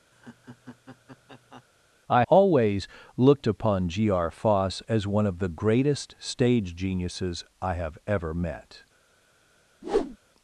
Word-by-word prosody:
I 120 -1 +5
always 120 - +4 0.3
looked 135 0 +5
upon 100 -3 0
G 105 +5 0
R 85 -3 0
Foss 95 +1 0
as 110 -3 0
one 105 +1 +1
of 95 -3 -3
the 95 - -2
greatest 115 - 0
stage 120 -9 0
geniuses 90 -1 -5 0.2
I 95 0 -3
have 80 -2 -8
ever 95 -7 -3
met. 85 -1 -8
100 Hz, 105 wpm, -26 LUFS, 90-110 Hz, 0.3 s, I